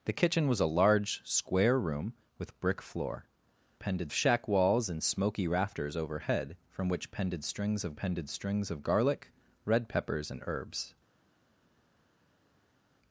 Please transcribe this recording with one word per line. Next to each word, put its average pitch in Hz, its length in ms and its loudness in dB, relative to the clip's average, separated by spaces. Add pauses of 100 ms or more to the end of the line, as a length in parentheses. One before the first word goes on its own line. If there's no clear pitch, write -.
The 107 80 -2
kitchen 165 340 2
was 123 120 2
a 82 140 4
large 101 560 4
square 107 500 2
room, 87 340 -2 (260)
with - 200 -8
brick 92 220 0
floor, 64 460 -6 (540)
pended 87 320 -2
shack - 340 2
walls 101 440 4
and 80 120 -4
smoky 98 460 0
rafters 82 480 -2
overhead 78 640 -4 (100)
from 92 220 -4
which - 240 -4
pended 87 320 -4
strings 104 400 -2
of 78 120 -6
pended 85 320 -4
strings 101 420 -4
of 73 120 -6
garlic, 113 480 0 (360)
red 117 220 2
peppers 82 420 -2
and 67 160 -8
herbs. - 480 -6 (2250)